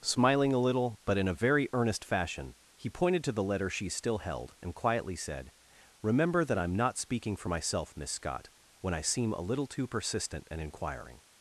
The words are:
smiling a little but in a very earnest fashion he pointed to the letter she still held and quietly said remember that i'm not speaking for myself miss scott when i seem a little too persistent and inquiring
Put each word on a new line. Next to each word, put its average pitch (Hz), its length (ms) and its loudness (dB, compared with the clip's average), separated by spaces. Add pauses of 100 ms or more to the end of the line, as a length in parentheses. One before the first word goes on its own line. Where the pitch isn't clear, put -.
smiling 135 480 6
a 131 60 4
little 123 480 2
but 98 140 4
in 95 80 4
a 92 60 2
very 135 400 4
earnest 117 300 2
fashion 82 520 -2 (200)
he - 140 -8
pointed 180 340 2
to 147 80 -2
the 104 120 0
letter 95 260 0
she 95 180 -4
still 110 300 -2
held 65 420 -6
and 90 140 -8
quietly 113 420 -2
said 69 360 -8 (500)
remember 165 420 4
that 131 140 2
i'm 87 180 0
not 117 220 2
speaking 110 380 -4
for - 140 -8
myself 82 500 -2
miss 71 120 -8
scott - 400 -6 (300)
when 92 140 -2
i 78 80 -2
seem 113 320 0
a - 80 -4
little 127 260 -2
too 131 220 -6
persistent - 640 -4
and 80 100 -6
inquiring 73 600 -8 (200)